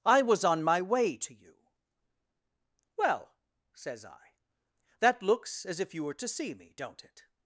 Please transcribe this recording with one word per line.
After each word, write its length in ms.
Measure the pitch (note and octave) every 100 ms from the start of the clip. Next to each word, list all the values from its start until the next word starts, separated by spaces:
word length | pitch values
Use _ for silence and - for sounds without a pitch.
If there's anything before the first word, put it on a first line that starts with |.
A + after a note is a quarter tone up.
I 160 | - C4+
was 220 | A#3+ G3+
on 200 | F#3 D#3+
my 180 | D#3 F3
way 360 | F#3 B3 A3+ A2+
to 160 | -
you." 340 | A2 F#2+ _ _ _ _ _ _ _ _ _ _ _ _ _ _ -
"Well!" 400 | F#4+ C3+ - _ _ _ _
says 300 | - D3 A#2
I. 280 | G2+ C2 _ _ _ _ _ _ _ _
"That 240 | A#3 B3
looks 420 | F#3+ A#3 - -
as 140 | F#3 E3+
if 140 | F#3
you 100 | E3
were 100 | D3
to 120 | C#3 B3
see 260 | - C#4+
me, 200 | G2+ E2+
don't 280 | - B2 -
it?" 220 | - - _ _